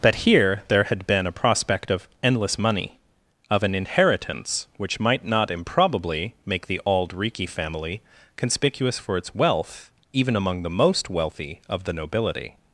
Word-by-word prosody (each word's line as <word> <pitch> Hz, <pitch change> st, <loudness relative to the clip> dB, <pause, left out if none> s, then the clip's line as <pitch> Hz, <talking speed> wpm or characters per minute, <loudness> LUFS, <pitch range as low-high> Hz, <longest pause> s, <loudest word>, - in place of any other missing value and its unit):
But -, -, +7 dB
here 100 Hz, -, +5 dB
there 100 Hz, +1 st, +5 dB
had 95 Hz, -2 st, -3 dB
been 95 Hz, -2 st, +2 dB
a -, -, -3 dB
prospect -, -, +1 dB
of -, -, -2 dB, 0.2 s
endless 125 Hz, -6 st, +2 dB
money, 105 Hz, -4 st, -1 dB, 0.5 s
of 105 Hz, -1 st, +2 dB
an 100 Hz, -1 st, +1 dB
inheritance 95 Hz, 0 st, +1 dB
which -, -, -4 dB
might 120 Hz, +4 st, +2 dB
not 110 Hz, -2 st, +2 dB
improbably 85 Hz, -, 0 dB
make 95 Hz, -3 st, -3 dB
the 95 Hz, -2 st, -3 dB
Auld 90 Hz, -3 st, +2 dB
Reekie 95 Hz, -1 st, -4 dB
family 80 Hz, +3 st, -6 dB, 0.3 s
conspicuous 125 Hz, 0 st, 0 dB
for 95 Hz, -4 st, -3 dB
its -, -, -9 dB
wealth -, -, 0 dB, 0.2 s
even 130 Hz, -3 st, +2 dB
among 95 Hz, -3 st, -1 dB
the 85 Hz, -, -5 dB
most 170 Hz, -, +3 dB
wealthy 80 Hz, -4 st, -5 dB
of 95 Hz, 0 st, -5 dB
the 90 Hz, -, -3 dB
nobility. 85 Hz, +8 st, -4 dB
95 Hz, 160 wpm, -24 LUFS, 90-115 Hz, 0.5 s, But